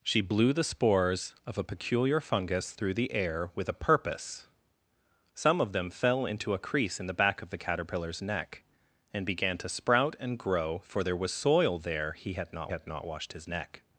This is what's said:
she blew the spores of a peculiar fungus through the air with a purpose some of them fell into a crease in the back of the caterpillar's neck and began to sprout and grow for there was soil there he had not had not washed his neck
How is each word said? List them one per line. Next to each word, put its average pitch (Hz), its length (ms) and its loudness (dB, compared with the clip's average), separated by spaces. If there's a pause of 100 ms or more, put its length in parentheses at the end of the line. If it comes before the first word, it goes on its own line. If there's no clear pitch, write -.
she - 180 2
blew 107 300 4
the 160 120 0
spores 92 720 2 (100)
of - 120 -6
a 98 60 -2
peculiar 127 560 0
fungus 92 520 0
through 95 240 -2
the 120 160 0
air 87 420 -2
with 95 160 -2
a - 40 -4
purpose - 720 0 (880)
some 165 260 4
of 110 100 2
them 92 180 0
fell 127 360 2
into 104 280 -2
a 95 60 0
crease - 400 -2
in 92 80 -4
the 92 60 -4
back 101 280 2
of 90 80 -10
the 87 80 -8
caterpillar's 85 640 -4
neck 98 420 -6 (500)
and 101 120 -4
began 92 340 0
to - 100 -8
sprout 127 500 2
and 123 200 -4
grow 85 400 0
for - 240 -4
there 90 120 2
was 90 160 -2
soil 147 460 2
there 78 360 -4
he - 200 -8
had 87 180 -6
not 82 200 -6
had 82 180 -6
not 78 200 -8
washed 78 280 -8
his 78 140 -12
neck 85 360 -8 (160)